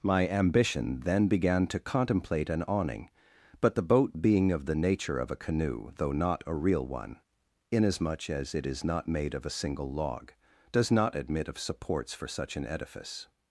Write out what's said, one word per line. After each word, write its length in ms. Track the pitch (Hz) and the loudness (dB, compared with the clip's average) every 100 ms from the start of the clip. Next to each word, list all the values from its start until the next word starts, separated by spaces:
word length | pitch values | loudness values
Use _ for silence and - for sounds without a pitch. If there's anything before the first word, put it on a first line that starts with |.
My 240 | 98 95 90 | 2 2 2
ambition 720 | 101 92 98 - 76 62 65 | 2 4 4 2 0 -4 -2
then 260 | 73 95 101 | 0 2 4
began 400 | 95 90 92 92 | 4 4 2 0
to 120 | 90 | -2
contemplate 720 | - 135 123 95 - 80 76 | -2 -2 2 0 0 -2 0
an 140 | 82 | -2
awning, 460 | - 101 80 55 - _ _ _ _ - | -2 -2 -2 -6 -12 _ _ _ _ 0
but 160 | 117 | 2
the 80 | 117 | 2
boat 380 | 82 123 139 82 | 4 4 4 2
being 300 | 110 101 95 | 4 6 4
of 140 | 82 | 2
the 100 | 69 | 0
nature 440 | 78 90 98 - 67 | 2 2 0 -2 -4
of 100 | 64 | -4
a 60 | |
canoe 560 | 69 - 78 78 58 52 - | -6 -2 0 0 -2 -10 -4
though 140 | 71 | -2
not 320 | 71 87 85 - | 0 0 -2 -4
a 80 | |
real 300 | 80 87 85 | 0 2 2
one, 340 | 64 64 50 - _ _ _ _ _ | -2 -8 -10 -16 _ _ _ _ _
inasmuch 580 | 117 107 - 82 80 - | 2 2 2 -2 -2 -4
as 260 | 71 67 | -6 -4
it 100 | 80 | -4
is 180 | 67 67 | -4 -4
not 240 | 80 85 - | -2 -2 -2
made 260 | 80 73 | -2 -2
of 120 | 71 | -4
a 60 | 71 | -8
single 400 | - 73 69 69 | -6 -6 -4 -6
log 400 | 71 76 60 - _ _ _ _ | -4 -4 -6 -12 _ _ _ _
does 180 | 120 117 | 0 4
not 240 | 113 107 | 4 4
admit 320 | 73 69 78 78 | -2 -4 -4 -4
of 120 | 80 | -8
supports 540 | - - - 80 60 | -8 -8 -4 -4 -4
for 140 | - 64 | -10 -10
such 280 | - 71 - | -8 -8 -8
an 80 | |
edifice. 600 | 65 78 - - - - - _ _ | -6 -8 -8 -12 -14 -14 -18 _ _